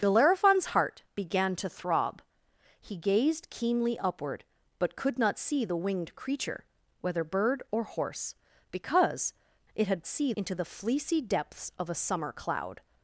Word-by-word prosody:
Bellerophon's 355 Hz, -, +7 dB
heart -, -, +1 dB
began 190 Hz, -1 st, 0 dB
to 190 Hz, -, -3 dB
throb! 175 Hz, 0 st, -1 dB, 0.6 s
He 205 Hz, -, -9 dB
gazed 235 Hz, -, +2 dB
keenly 235 Hz, 0 st, 0 dB
upward, 185 Hz, -1 st, -3 dB, 0.4 s
but -, -, 0 dB
could 270 Hz, -2 st, -1 dB
not 215 Hz, -4 st, +3 dB
see 285 Hz, -4 st, 0 dB
the 180 Hz, -6 st, -2 dB
winged 180 Hz, -1 st, -2 dB
creature, 275 Hz, +1 st, -4 dB, 0.4 s
whether 175 Hz, -2 st, 0 dB
bird 210 Hz, -, +1 dB
or 225 Hz, +2 st, 0 dB
horse; 210 Hz, -, -4 dB, 0.4 s
because, 365 Hz, +1 st, +2 dB, 0.4 s
it 215 Hz, -, +2 dB
had 190 Hz, -4 st, 0 dB
see 285 Hz, -4 st, 0 dB
into 195 Hz, -2 st, -3 dB
the 180 Hz, -1 st, -2 dB
fleecy 280 Hz, -, 0 dB
depths 200 Hz, -, -3 dB
of 180 Hz, -1 st, -4 dB
a 170 Hz, -, -3 dB
summer -, -, -1 dB
cloud. -, -, -5 dB
210 Hz, 145 wpm, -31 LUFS, 185-270 Hz, 0.6 s, Bellerophon's